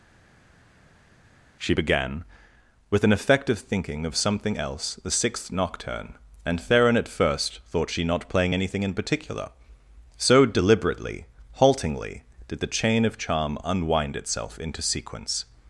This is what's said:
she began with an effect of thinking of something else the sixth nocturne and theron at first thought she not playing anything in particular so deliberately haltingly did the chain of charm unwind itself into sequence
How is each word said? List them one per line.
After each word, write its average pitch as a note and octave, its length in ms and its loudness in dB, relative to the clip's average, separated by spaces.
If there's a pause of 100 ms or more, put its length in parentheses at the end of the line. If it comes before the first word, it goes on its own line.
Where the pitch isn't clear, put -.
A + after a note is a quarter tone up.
(1600)
she - 140 0
began D2+ 520 0 (680)
with G#2 120 2
an G#2+ 80 6
effect C3+ 380 2
of A2+ 100 0
thinking D#2 460 -6
of D#2 100 -6
something G#2 420 -2
else C#2+ 460 -6
the F#2 80 -4
sixth - 400 -2
nocturne B1 640 -6 (300)
and E2+ 160 -2
theron A#2+ 360 4
at F#2 120 0
first - 500 0 (120)
thought E2 200 -2
she F2 140 -4
not E2+ 240 -2
playing F2+ 260 2
anything F#2+ 300 -2
in G2 100 -4
particular - 560 -4 (680)
so C3 280 8
deliberately F2+ 800 2 (280)
haltingly D2 720 2 (240)
did D#2 120 -8
the F2 80 -4
chain A2+ 380 2
of G#2+ 120 -2
charm D2+ 460 -2
unwind D#2+ 520 0
itself - 440 -8
into - 220 -8
sequence - 640 -6 (240)